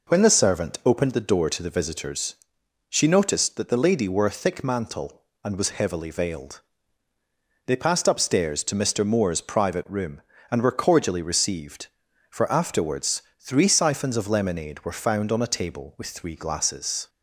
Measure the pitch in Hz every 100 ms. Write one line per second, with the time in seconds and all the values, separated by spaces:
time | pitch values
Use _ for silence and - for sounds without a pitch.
0 | _ 175 220 - 101 87 82 - 127 120
1 | 135 120 104 95 78 - 85 90 80 80
2 | 69 73 - - _ _ _ _ _ -
3 | 151 190 196 - - - 107 120 165 180
4 | 98 95 104 - - - 135 123 110 -
5 | 71 - _ _ 104 95 98 - 104 87
6 | 80 78 87 78 69 - _ _ _ _
7 | _ _ _ _ _ _ - 127 165 170
8 | - - - 104 82 73 - 101 104 -
9 | 104 117 98 80 - 113 98 87 - 98
10 | 87 73 _ - _ 120 127 - - 165
11 | 107 90 82 85 - 90 73 - - _
12 | _ _ _ - - 143 170 - 80 71
13 | - - _ _ - 127 196 - 165 135
14 | 139 117 101 107 95 85 76 71 87 -
15 | 117 107 107 113 120 - 87 73 69 -
16 | - - 87 78 82 76 - 69 - -
17 | - _